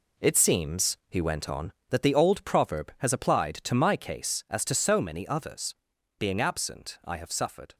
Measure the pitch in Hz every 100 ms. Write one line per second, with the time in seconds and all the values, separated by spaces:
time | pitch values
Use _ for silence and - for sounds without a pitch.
0 | _ _ 120 160 - 110 73 87 - -
1 | _ 92 80 78 - 69 90 _ _ 127
2 | 143 139 175 202 - 170 135 76 - -
3 | 127 135 - 131 76 78 - 123 175 196
4 | - 65 - - - 107 - 139 - 208
5 | 98 78 - 151 - - - - _ _
6 | _ _ 104 95 151 - - - - -
7 | - 85 82 - 127 - -